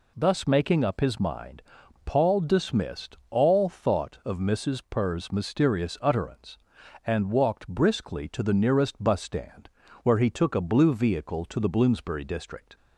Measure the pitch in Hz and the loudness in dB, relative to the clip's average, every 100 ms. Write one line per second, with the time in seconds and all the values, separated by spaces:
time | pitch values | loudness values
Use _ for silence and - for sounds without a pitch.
0 | _ - 160 190 - 139 - 170 110 - | _ -2 0 0 2 2 2 2 2 0
1 | 135 101 90 60 60 67 _ - - _ | -2 0 -4 -4 -12 -18 _ -20 -20 _
2 | - 139 170 202 151 190 - 117 71 62 | -2 2 2 2 2 0 2 -2 -2 -8
3 | - - _ 117 151 196 190 - - 90 | -16 -20 _ 2 4 4 2 -2 0 0
4 | 71 - - 90 95 107 - 131 _ 117 | -2 -10 -8 -2 -2 0 -2 -6 _ -4
5 | 98 85 - 98 - - 143 98 85 - | -2 -4 -4 -6 -6 0 0 0 -4 -2
6 | 139 123 73 - - - _ _ - - | -2 -2 -4 -12 -20 -20 _ _ -20 -12
7 | - 110 98 120 131 104 - 92 180 - | -2 -2 0 2 0 -2 -10 0 0 0
8 | - 80 73 - 107 101 113 135 139 - | -8 -8 -8 -4 0 2 4 2 0 0
9 | 107 95 - 82 - - - _ - - | 0 0 -2 -8 -10 -20 -20 _ -20 -4
10 | 123 110 120 - 165 104 85 113 165 113 | 2 4 2 2 0 0 2 4 4 4
11 | 117 82 - 82 87 127 107 110 127 113 | 0 0 -4 -8 -6 -2 0 2 2 2
12 | - 76 69 85 - - _ - _ | -4 -8 -6 -8 -8 -18 _ -20 _